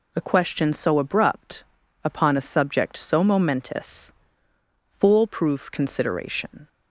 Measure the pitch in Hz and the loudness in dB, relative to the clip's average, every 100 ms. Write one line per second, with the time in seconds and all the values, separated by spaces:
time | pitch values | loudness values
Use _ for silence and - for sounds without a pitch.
0 | _ - - 185 175 - 151 147 165 151 | _ -8 0 0 0 -2 -2 0 2 2
1 | 139 202 170 - _ - _ _ _ _ | 2 2 2 0 _ -18 _ _ _ _
2 | 156 - 151 139 - 160 143 - 90 - | -8 0 2 2 0 0 0 0 -2 -6
3 | - 156 196 196 165 131 - - - - | 0 2 4 2 2 0 -4 -10 -10 -16
4 | - _ _ _ _ _ _ _ _ _ | -18 _ _ _ _ _ _ _ _ _
5 | 202 214 220 - 160 139 - - 139 - | 4 4 2 0 -2 -2 -6 -6 -4 -2
6 | 117 90 - - - - 151 _ _ | -2 -4 -6 -10 -10 -16 -20 _ _